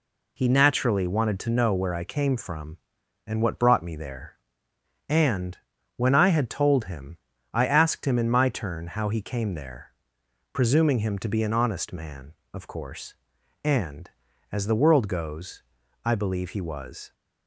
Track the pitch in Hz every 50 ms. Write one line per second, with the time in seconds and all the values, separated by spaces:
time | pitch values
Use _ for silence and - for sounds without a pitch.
0 | _ _ _ _ _ _ _ - 127 120 127 139 139 147 - - - 123 104 98
1 | 92 90 95 107 113 110 101 92 - 117 117 123 120 110 98 92 95 92 87 85
2 | 87 - - 147 143 139 131 120 - - 82 78 76 76 82 - _ _ _ _
3 | _ _ _ _ _ - 107 110 113 110 76 _ 120 123 123 - 85 87 80 76
4 | 78 69 67 65 69 - _ _ _ _ _ _ _ _ _ _ _ _ _ _
5 | _ - 151 165 156 135 107 92 90 90 90 - _ _ _ _ _ _ _ -
6 | 120 127 135 143 175 196 170 160 135 - - - 143 143 143 131 110 90 87 71
7 | 67 71 85 _ _ _ _ _ _ _ - 113 127 - 139 151 165 160 - _
8 | - 139 123 120 117 117 120 127 131 131 - - - 95 85 82 85 85 - 107
9 | 107 104 104 110 107 - - 120 113 104 90 78 69 65 62 64 - _ _ _
10 | _ _ _ _ _ _ _ _ _ _ _ - 127 113 127 156 160 151 131 117
11 | 104 110 101 95 - 104 104 110 110 107 110 117 120 117 98 90 - - - 80
12 | 80 78 71 69 67 73 - _ _ _ - 101 - - - 82 73 67 - -
13 | - - - _ _ _ _ _ _ _ _ _ - 151 143 123 92 76 71 82
14 | 85 - _ _ _ _ _ _ _ _ - 104 98 104 113 110 139 165 160 135
15 | 107 92 98 85 80 78 76 80 90 - - - _ _ _ _ _ _ _ _
16 | _ 117 120 101 104 95 92 90 92 87 - 104 90 82 76 71 65 65 69 -
17 | - - _ _ _ _ _ _ _